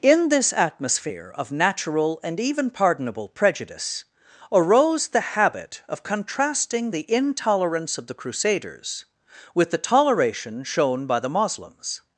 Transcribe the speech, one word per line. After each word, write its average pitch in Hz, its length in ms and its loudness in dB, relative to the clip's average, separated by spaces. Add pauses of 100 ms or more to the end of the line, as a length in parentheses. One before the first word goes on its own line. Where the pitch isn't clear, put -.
In 320 280 6
this 277 220 2
atmosphere 113 840 -4
of 123 160 -6
natural 156 720 0
and 170 160 -4
even 269 320 -2
pardonable 131 560 0
prejudice - 760 -2 (480)
arose 254 580 4
the 233 120 0
habit - 680 -2
of - 140 -8
contrasting 233 920 -4
the 160 220 -4
intolerance 202 840 0
of 123 100 -12
the 123 60 -10
Crusaders 123 880 -4 (500)
with 175 180 2
the 165 60 -2
toleration 156 880 2
shown 135 420 0
by 123 140 0
the 123 80 -4
Moslems. 151 760 -6 (160)